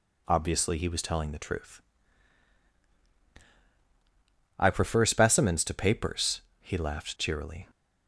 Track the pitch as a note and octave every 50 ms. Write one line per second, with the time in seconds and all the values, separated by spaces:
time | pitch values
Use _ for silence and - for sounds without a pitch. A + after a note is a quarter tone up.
0 | _ _ _ _ _ - E2+ D#2+ D#2 E2+ E2 - - - F2 D#2+ F2 E2+ E2+ F2
1 | - - E2 D#2+ D#2 D2+ D2+ D#2 - - - - - - - - _ _ _ _
2 | _ _ _ _ _ _ _ _ _ _ _ _ _ _ _ _ _ _ _ _
3 | _ _ _ _ _ _ _ - - - _ _ _ _ _ _ _ _ _ _
4 | _ _ _ _ _ _ _ _ _ _ _ - F#2 F#2+ - - F#2+ - - A2+
5 | A2+ - - - A2 A2+ - - D3 F#2 E2+ D#2+ - - - - - F#2+ A#2 -
6 | - - - - - - - - _ _ _ _ _ - - E2+ D#2+ D2+ D2 D2
7 | - - - - - - D#2+ D2 D2 C#2+ D#2 F2 F#2+ - _ _ _ _ _ _
8 | _